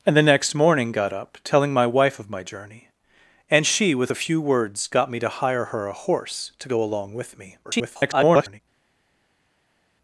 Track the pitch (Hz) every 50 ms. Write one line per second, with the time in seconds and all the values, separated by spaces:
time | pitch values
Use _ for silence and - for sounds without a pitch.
0 | _ 202 151 151 151 151 143 139 - - - 147 147 170 165 135 120 117 113 110
1 | 101 98 98 98 120 _ - - _ - - 143 139 143 139 123 123 120 117 135
2 | 135 139 - - 107 101 101 95 92 - 110 98 104 104 110 117 _ _ _ _
3 | _ _ _ _ _ _ _ _ _ _ 156 151 156 - - - 220 185 143 127
4 | 127 - 120 - - - 160 160 151 143 135 123 113 101 101 - - - - 127
5 | 135 135 120 117 113 107 - - 139 131 127 123 113 - - 113 101 101 98 -
6 | - - 175 123 95 - - - - - _ _ - 135 123 113 110 107 107 104
7 | 98 101 104 120 120 - - - 98 95 - _ _ - - - 120 - - -
8 | 143 - - 135 147 160 170 143 - 104 101 107 _ _ _ _ _ _ _ _
9 | _ _ _ _ _ _ _ _ _ _ _ _ _ _ _ _ _ _ _ _